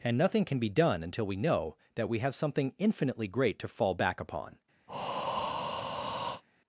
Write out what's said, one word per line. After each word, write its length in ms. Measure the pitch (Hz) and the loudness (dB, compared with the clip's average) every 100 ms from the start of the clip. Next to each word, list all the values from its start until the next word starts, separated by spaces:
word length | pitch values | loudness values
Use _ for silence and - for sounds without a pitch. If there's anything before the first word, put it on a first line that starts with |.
And 140 | 120 117 | 2 4
nothing 280 | 185 220 | 4 4
can 140 | 190 135 | 2 0
be 100 | 113 | 2
done 340 | 98 160 90 | 4 4 2
until 240 | 82 104 101 | -2 -2 -2
we 80 | |
know 400 | 98 143 104 80 - _ | 0 2 2 0 -8 _
that 140 | - 107 | -4 -2
we 100 | 113 | 0
have 140 | 135 | -2
something 400 | - 156 151 135 - | 0 0 0 -2 2
infinitely 500 | 208 - 139 113 107 | 0 2 0 0 -2
great 320 | 98 123 - | 2 2 2
to 80 | 107 | -8
fall 260 | - 101 | 0 0
back 260 | 87 92 - | 4 0 0
upon.' 420 | - 80 - - _ _ - - - - - - - - - - - - - - - - _ _ | -6 -6 -8 -14 _ _ -14 -8 -6 -4 -4 -4 -4 -4 -4 -6 -6 -6 -6 -6 -6 -8 _ _